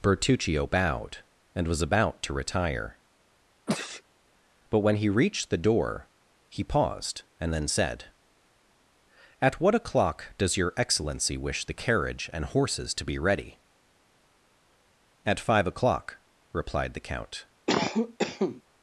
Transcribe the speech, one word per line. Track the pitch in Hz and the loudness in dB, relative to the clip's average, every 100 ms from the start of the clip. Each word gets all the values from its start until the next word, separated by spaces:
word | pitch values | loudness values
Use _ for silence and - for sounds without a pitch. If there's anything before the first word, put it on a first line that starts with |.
Bertuccio | 101 92 - 131 - 73 69 | 4 4 4 2 2 0 2
bowed, | 92 90 62 53 - - _ _ | 2 2 -2 -6 -14 -20 _ _
and | - 82 | -4 0
was | 78 | 0
about | 78 101 92 - | 2 2 2 -2
to | - | -6
retire; | 69 69 92 87 60 53 - _ _ _ _ _ _ - - - - _ _ _ _ _ _ _ | -4 -2 -2 -2 -2 -6 -14 _ _ _ _ _ _ -4 -4 -4 -14 _ _ _ _ _ _ _
but | 110 | 2
when | 104 104 | 4 4
he | 107 | 4
reached | 101 190 - - | 4 2 0 -4
the | 95 | 2
door, | 98 110 62 52 - _ _ _ _ | 4 4 0 -4 -12 _ _ _ _
he | - | -8
paused, | 98 147 107 101 - - _ _ | -2 0 0 -2 -10 -10 _ _
and | 82 | -2
then | 80 73 | -2 -2
said, | - 80 58 - _ _ _ _ _ _ _ _ _ _ _ - _ | 0 -2 -4 -14 _ _ _ _ _ _ _ _ _ _ _ -20 _
"At | 131 - | 0 4
what | 180 226 | 4 4
o'clock | - 135 92 - - - | 2 2 2 0 -14 -2
does | 95 - | 0 2
your | 90 - | 0 0
excellency | 123 - 76 67 - 67 | 0 0 -2 -2 -2 -2
wish | 69 69 - | -4 -6 -6
the | |
carriage | - - 113 65 60 - | -4 0 2 0 -6 -8
and | 80 71 | -6 -2
horses | 135 139 - 64 - | 0 0 -4 -6 -6
to | |
be | 73 69 | -4 0
ready?" | 85 101 113 - _ _ _ _ _ _ _ _ _ _ _ _ _ _ _ _ | 2 2 -2 -18 _ _ _ _ _ _ _ _ _ _ _ _ _ _ _ _
"At | 107 98 | -2 0
five | - 107 90 | 4 4 4
o'clock," | - 123 85 - - _ _ _ | 2 0 0 -4 -18 _ _ _
replied | 85 - 73 65 | -6 -2 -2 -2
the | 65 | -6
count. | - 64 53 - - _ - - - 220 226 - - - 180 123 _ _ | -8 -10 -8 -14 -16 _ 0 0 0 -2 -4 -4 -6 -2 -4 -4 _ _